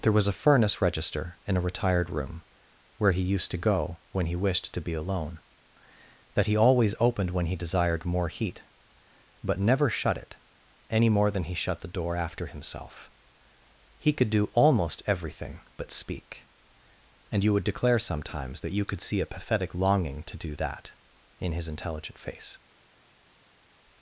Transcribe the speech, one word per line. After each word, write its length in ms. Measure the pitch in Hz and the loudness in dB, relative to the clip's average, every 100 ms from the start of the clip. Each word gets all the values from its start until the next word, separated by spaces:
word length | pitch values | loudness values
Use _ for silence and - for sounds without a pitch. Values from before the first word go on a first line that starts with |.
There 100 | 113 | 4
was 160 | 104 101 | 4 2
a 160 | - | 2
furnace 380 | 151 139 107 - | 4 6 4 2
register 560 | 92 - - 78 80 - | 0 0 -2 -2 -6 -10
in 120 | - 92 | -2 0
a 40 | |
retired 480 | 90 - 92 90 87 | 0 0 2 2 0
room, 320 | 82 67 82 - _ _ _ _ _ | -4 -4 -10 -14 _ _ _ _ _
where 140 | 104 | 2
he 100 | 90 | 2
used 300 | 92 98 - | 0 0 0
to 60 | 87 | 0
go 420 | 107 95 80 85 _ | 0 2 0 -6 _
when 140 | 98 | -4
he 100 | 82 | -2
wished 380 | 87 98 90 - | 0 0 0 -2
to 80 | - | -6
be 120 | 87 | -4
alone, 440 | 80 85 95 78 80 _ _ _ _ - - - - _ | -4 -2 -4 -4 -10 _ _ _ _ -20 -20 -20 -20 _
that 140 | - 101 | 0 2
he 80 | |
always 400 | 107 117 127 110 - | 4 6 6 2 4
opened 300 | 120 117 90 | 2 2 -2
when 160 | 90 | 0
he 100 | 85 | 0
desired 480 | 90 82 90 87 82 | -2 0 2 2 0
more 240 | 87 87 85 | 0 0 -2
heat; 360 | - 104 - - _ _ _ _ _ _ _ | -2 -6 -6 -20 _ _ _ _ _ _ _
but 160 | 95 90 | -4 0
never 320 | 101 135 139 | 2 2 2
shut 260 | - 117 85 | 0 -2 -2
it, 200 | - - _ _ _ _ _ | -8 -20 _ _ _ _ _
any 180 | 110 117 | 2 4
more 220 | 104 104 | 6 4
than 140 | 101 | 0
he 100 | 80 | -2
shut 300 | 90 - 87 | -2 -2 -4
the 120 | 85 | -6
door 220 | 92 85 87 | -4 -2 -2
after 300 | 82 - 78 | -4 -6 -8
himself. 680 | 78 - - - - - _ _ _ _ _ _ _ _ _ | -6 -6 -8 -10 -18 -20 _ _ _ _ _ _ _ _ _
He 160 | 156 | -2
could 160 | 147 113 | 0 2
do 200 | 107 104 | 2 2
almost 480 | - 147 120 85 - - | 4 4 4 2 -2 -2
everything 540 | 92 82 - - 78 - - | -2 -4 -10 -12 -12 -18 -14
but 160 | - | -4
speak; 560 | - - 76 _ - - _ _ _ - _ _ _ _ | -4 -4 -10 _ -20 -20 _ _ _ -20 _ _ _ _
and 140 | 104 | 0
you 80 | 104 | 2
would 140 | 101 95 | 2 0
declare 340 | - 123 120 | 0 2 2
sometimes 640 | - 76 - 78 65 69 | 2 -2 -4 -8 -6 -6
that 100 | 82 | -4
you 140 | 98 101 | -2 -2
could 160 | 92 | -2
see 180 | - 101 | -2 0
a 140 | 82 | -2
pathetic 400 | 92 - 107 92 | -6 -4 -2 -2
longing 500 | 90 95 98 80 69 | 0 2 2 0 -6
to 140 | - 85 | -10 -8
do 180 | 78 73 | -8 -4
that 380 | 73 - - - _ _ _ _ | -6 -6 -16 -20 _ _ _ _
in 100 | 90 | -4
his 160 | 82 82 | -2 -4
intelligent 500 | 76 85 78 - - | -6 -6 -6 -10 -12
face. 380 | - - - - _ _ _ _ _ _ _ _ _ _ _ _ _ _ | -12 -10 -14 -16 _ _ _ _ _ _ _ _ _ _ _ _ _ _